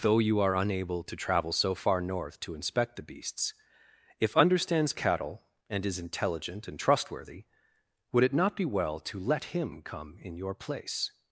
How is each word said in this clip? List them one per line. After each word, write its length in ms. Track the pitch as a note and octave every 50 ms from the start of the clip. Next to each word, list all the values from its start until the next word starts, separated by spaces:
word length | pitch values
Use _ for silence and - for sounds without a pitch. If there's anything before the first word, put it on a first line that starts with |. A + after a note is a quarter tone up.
"Though 160 | - G#2+ A2
you 220 | A2+ A2+ G#2+ G#2+ G#2
are 160 | G2 F#2+ F#2+
unable 480 | F#2 G2 G#2 G2 F#2+ F#2+ F2 F2+ F2 E2+
to 120 | - -
travel 360 | - - - F#2 F2 D#2+ E2
so 240 | - - - F#2+ F#2
far 260 | - - G#2+ F#2+ F#2
north 380 | F2+ F2+ F#2+ F2+ D#2 D2 - _
to 140 | - - E2
inspect 400 | D2+ - - _ - A#2+ - _
the 80 | - D2+
beasts, 500 | - C#2+ - - - - - - - - _ _ _ _ _ - - _ _ _ _ - _
if 160 | A2+ G#2+ -
understands 580 | D3+ D3 F3+ F#3 F3 - - E3+ D#3+ D3+ C#3+ -
cattle, 500 | - - G2+ F2 D#2 D2+ D2 F2+ - _ _ _ _ _ _
and 160 | G#2+ G2 F#2+
is 140 | G2+ F2+ F2+
intelligent 680 | F2 E2+ - - - F#2+ E2+ D#2+ - - F2+ G#2 -
and 120 | - D2+ D2
trustworthy, 680 | - - C#3 - - - - C2 C#2 - D#2 G2+ - _ _ _ _ _ _ _ _ _ _ _ _ _ -
would 100 | A#2+ B2
it 100 | B2+
not 240 | C#3 D3+ F3+ G#3 -
be 80 | - F#3+
well 360 | C#3 G#2 G2 F2 D#2 D#2 D#2+
to 180 | _ - - G2
let 280 | F#2 A2+ D3+ C3+ -
him 360 | - - F3 D#3+ F#2+ D2 E2
come 360 | D#2+ - - D#2+ D2+ D2+ E2 -
in 140 | - F#2+ E2
your 180 | E2+ F#2+ F#2+ F#2+
place? 560 | _ - - C#3+ A#2+ - - - - - - _ _ _ _